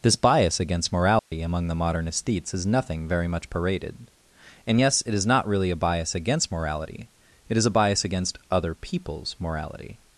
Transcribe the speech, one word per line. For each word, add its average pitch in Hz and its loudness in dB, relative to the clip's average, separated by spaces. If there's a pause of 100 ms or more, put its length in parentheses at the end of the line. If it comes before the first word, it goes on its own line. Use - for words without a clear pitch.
This 117 6
bias 123 4
against 87 -2
morality 90 2
among 85 -2
the 82 -2
modern 82 0
aesthetes - -4
is 90 -4
nothing 95 -2
very 85 0
much 87 -4
paraded. 90 -4 (560)
And 113 4
yes 135 2
it 117 -2
is 101 0
not 127 2
really 95 2
a 85 0
bias 85 0
against 110 -2
morality; 78 -6 (400)
it 110 0
is 110 4
a 117 4
bias 101 2
against 92 -4 (100)
other 82 0
people's - -8
morality. 80 -6 (200)